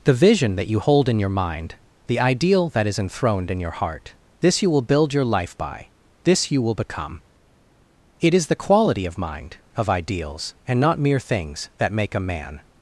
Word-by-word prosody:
"The 145 - +6
vision 135 - +5
that - - -4
you 110 0 0
hold 145 +2 +4
in 110 -4 +2
your 100 - -1
mind, 85 -4 -4 0.3
the 120 - -1
ideal 170 +8 +3
that 110 -5 0
is 105 0 -3
enthroned 100 -1 -2
in 90 -1 -4
your 85 -2 -6
heart - - -7 0.3
this 175 +4 +4
you 190 -4 +3
will 145 -2 +3
build 145 +4 +2
your 140 -2 +2
life 100 -7 -2
by, - - -9 0.3
this 180 -1 +3
you 140 -3 +2
will 115 -1 -1
become." - - -8 1.0
It 170 +1 +4
is 180 -6 +4
the 165 - +1
quality 200 - +3
of 85 +1 -8
mind, 80 -5 -9 0.2
of - - -2
ideals, 85 -3 -4
and 125 -1 0
not 165 +2 +3
mere 140 -2 +2
things, 90 - -5
that - - 0
make 105 -2 -3
a 100 - -1
man. 80 -7 -8
115 Hz, 200 wpm, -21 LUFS, 95-145 Hz, 1.0 s, The